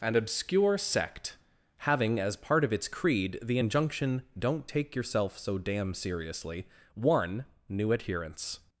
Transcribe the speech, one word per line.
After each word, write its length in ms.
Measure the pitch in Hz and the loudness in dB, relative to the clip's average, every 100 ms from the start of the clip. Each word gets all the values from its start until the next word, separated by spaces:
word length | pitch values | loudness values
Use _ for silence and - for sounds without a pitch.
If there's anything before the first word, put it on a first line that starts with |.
An 120 | 113 | 4
obscure 640 | 113 107 - - 185 202 196 | 2 2 -6 2 4 4 2
sect, 580 | - - 80 - - - _ _ _ _ | 0 0 -2 -6 -14 -14 _ _ _ _
having 420 | - 143 113 113 | 0 2 4 2
as 160 | 98 | 0
part 280 | 101 - 160 | -4 2 2
of 100 | 139 | 4
its 140 | 104 - | 0 -2
creed 500 | - 175 113 95 92 | 0 2 2 0 -4
the 200 | 117 123 | -2 0
injunction 680 | 113 147 151 - 139 127 - - | 2 2 0 0 -2 -2 -4 -2
"Don't 300 | 120 156 - | -2 -2 -2
take 280 | 147 143 | -4 -2
yourself 440 | 127 117 110 98 - | -4 -2 0 0 -4
so 180 | - 98 | -4 -2
damn 380 | 92 101 95 | -2 -2 -2
seriously," 720 | 90 98 87 80 - 85 85 - - - | -4 -4 -4 -6 -8 -8 -10 -12 -20 -18
won 520 | - 131 156 87 104 135 _ - | 0 2 4 2 -4 -8 _ -8
new 280 | 98 107 | -2 0
adherents. 640 | 117 - 87 80 - - - _ _ | 0 0 -4 -6 -10 -12 -12 _ _